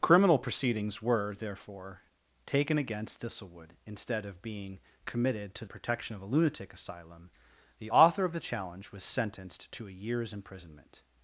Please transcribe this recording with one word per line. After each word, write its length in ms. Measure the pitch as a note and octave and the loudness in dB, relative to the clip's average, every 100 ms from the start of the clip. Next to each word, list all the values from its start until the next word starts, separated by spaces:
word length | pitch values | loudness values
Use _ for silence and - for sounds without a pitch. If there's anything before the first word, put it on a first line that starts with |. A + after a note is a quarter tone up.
Criminal 380 | - F3 G3 C#3 | 8 8 8 6
proceedings 600 | - - B2+ G#2+ G#2 - | 2 0 0 0 -2 -2
were, 340 | A2+ A#2 G#2 | 2 2 0
therefore, 640 | G2+ A2 G2 - G2 F#2+ F#2 _ _ _ _ - | -4 -8 -8 -12 -12 -12 -14 _ _ _ _ -2
taken 320 | C#3 C#3+ D3+ | 0 2 0
against 420 | A#2+ G#2+ G#2+ - | 0 -4 -6 -8
Thistlewood, 520 | A#2 - F#2+ E2+ D#2+ - | -8 -8 -12 -14 -18 -18
instead 400 | - G#2 - A2 | -12 -10 -4 -4
of 160 | G2+ F#2 | -4 -10
being 400 | A2+ G#2+ G2 F#2+ _ _ | -8 -8 -8 -12 _ _
committed 500 | - A#2+ B2+ A2 G2+ | -4 2 2 0 -6
to 100 | - | -10
protection 520 | G2+ G2 - A#2+ - G#2 | -12 -8 -4 -4 -4 -8
of 60 | |
a 40 | G2 | 0
lunatic 460 | C#3 E3 - G2 | 4 4 0 -12
asylum, 580 | - - F2 E2 E2+ F2 _ _ - _ _ | -10 -10 -10 -14 -16 -18 _ _ -20 _ _
the 120 | A2 | 4
author 360 | A#2+ E3+ E3+ | 10 10 8
of 80 | F#3 | -2
the 80 | E3 | -2
challenge 520 | - A2+ F#2 F2+ - | -4 -4 -4 -8 -12
was 100 | G2+ | -10
sentenced 680 | - - A2 G2 F#2 - - | -4 0 -2 -4 -10 -10 -12
to 160 | - G#2 | -12 -12
a 40 | |
year's 400 | F#2 G#2+ A#2+ A2+ | -8 -4 -2 -2
imprisonment. 680 | G2+ - F#2+ F2 D2+ - - _ _ | -6 -10 -14 -14 -18 -20 -20 _ _